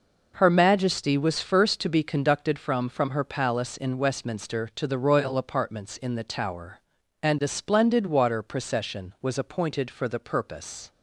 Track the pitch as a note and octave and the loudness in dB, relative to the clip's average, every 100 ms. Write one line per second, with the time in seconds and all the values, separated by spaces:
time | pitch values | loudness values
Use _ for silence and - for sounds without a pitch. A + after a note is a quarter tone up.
0 | _ _ _ - F#3 F3 F3+ G3+ F#3 - | _ _ _ 4 6 8 6 6 2 0
1 | D3 C#3 D#3 D3+ - F#3+ G#3+ - F3+ D#3+ | 0 2 2 -2 2 4 4 0 0 0
2 | D3+ D3 C#3 C#3+ - D3 - B2+ B2 - | 0 0 2 2 0 -4 -2 -2 -2 -2
3 | C3+ C#3 C3 - B2+ A#2+ B2 - C3+ B2+ | -2 -2 -4 -2 0 0 -4 -6 -6 0
4 | C#3 C3 A#2+ G#2+ - A2+ A2+ - C#3+ C3 | -2 -2 -6 -8 -6 -6 -6 -6 -4 0
5 | C#3 D3 C#3 C3 - C#3 A#2+ G#2+ F#2+ - | 4 2 2 -4 -2 -4 -4 -6 -10 -8
6 | B2+ A#2 A2 - G#2 F2 F2 - _ _ | -6 -4 -6 -6 -6 -6 -14 -18 _ _
7 | _ _ D#3 D3+ C#3+ - - G#3 A3+ A#3 | _ _ -2 0 -2 -6 0 4 4 2
8 | G3 D3 B2 A2+ - C3+ - A#2 G2+ G#2 | 2 2 2 0 -4 -8 -4 -4 -4 -10
9 | F#2 _ C3 B2+ - - E3 C#3+ B2+ - | -12 _ -4 -4 -6 -4 -2 -2 -6 -4
10 | B2 A#2 - C#3 - D#2+ - - - _ | -4 -4 -4 -4 -4 -12 -14 -16 -18 _